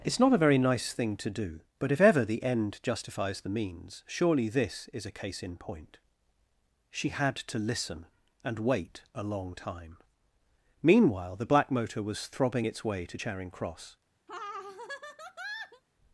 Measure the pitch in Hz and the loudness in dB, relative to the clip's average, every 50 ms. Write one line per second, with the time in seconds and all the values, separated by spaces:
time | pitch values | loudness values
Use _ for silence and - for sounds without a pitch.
0 | - 156 - - 247 269 262 185 160 147 139 131 127 127 127 113 - - - - | -4 -4 2 4 6 6 8 8 8 8 8 8 6 4 4 2 -2 -6 -4 -2
1 | 120 110 104 - - 113 101 - 107 87 80 80 _ _ _ _ 135 135 143 156 | -2 -2 -2 -4 -4 -6 -4 -4 -4 -4 -6 -10 _ _ _ _ 0 0 4 8
2 | 185 214 180 143 113 101 110 - - 127 127 113 107 104 98 - - 123 113 - | 8 8 8 6 2 2 -2 -2 0 0 2 2 0 0 -4 -4 -4 -4 -4 -4
3 | - - - - 101 98 98 - _ 101 101 117 110 95 87 85 87 92 - - | -6 -10 -6 -4 -4 -4 -4 -6 _ -4 -2 -2 -2 -4 -6 -12 -14 -16 -18 -18
4 | _ - - - 180 170 160 139 117 107 104 131 117 95 - - - - - 113 | _ -12 -2 0 2 2 4 2 0 0 0 0 0 0 -4 -12 -16 -12 -12 -10
5 | 98 98 - - - 98 - - - 95 87 - - - 95 78 73 _ - _ | -10 -10 -12 -10 -10 -8 -8 -8 -10 -10 -12 -12 -12 -12 -12 -12 -14 _ -20 _
6 | _ _ _ _ _ _ _ _ _ _ _ _ _ _ _ _ _ _ - - | _ _ _ _ _ _ _ _ _ _ _ _ _ _ _ _ _ _ -10 -4
7 | - 151 - - 143 135 113 - - - - 113 104 110 120 - - - 82 78 | -4 -4 -2 0 0 0 0 -4 -10 -6 -4 -2 -2 -2 -2 -4 -4 -8 -10 -12
8 | 82 _ _ _ _ _ _ _ - 131 113 107 110 123 135 101 85 - _ - | -12 _ _ _ _ _ _ _ -8 -6 -6 -2 0 0 0 0 -2 -8 _ -20
9 | _ _ _ - 101 104 104 98 92 92 87 - - 107 90 85 82 80 85 _ | _ _ _ -8 -6 -4 -4 -4 -6 -8 -10 -8 -10 -10 -10 -10 -14 -16 -20 _
10 | _ _ _ _ _ _ _ _ _ _ _ _ _ _ _ _ - 151 196 240 | _ _ _ _ _ _ _ _ _ _ _ _ _ _ _ _ 6 8 8 8
11 | 226 147 98 92 87 90 92 98 117 - 147 143 135 - 135 123 113 104 - 120 | 8 6 4 0 -6 -10 -6 -6 0 4 4 4 4 4 0 -2 -2 -2 -6 -6
12 | 104 104 101 - - - - - 135 123 113 123 113 110 - - - 113 101 92 | -6 -4 -6 -6 -8 -12 -2 0 0 0 2 0 -2 -2 -4 -4 -4 -4 -4 -4
13 | 87 - - - - 123 98 95 92 90 - - - 87 80 - - - - _ | -6 -8 -10 -8 -8 -6 -6 -6 -8 -10 -8 -8 -8 -8 -8 -10 -18 -20 -20 _
14 | _ _ _ _ _ - - 403 427 403 427 392 381 403 392 381 466 440 554 539 | _ _ _ _ _ -14 -12 -12 -10 -10 -12 -12 -14 -14 -16 -16 -14 -14 -14 -14
15 | 571 587 587 - 622 740 740 659 740 831 831 880 - - 466 523 539 _ _ _ | -14 -18 -18 -18 -20 -18 _ -14 -12 -12 -10 -12 -12 -16 -18 _ _ _ _ _
16 | _ _ | _ _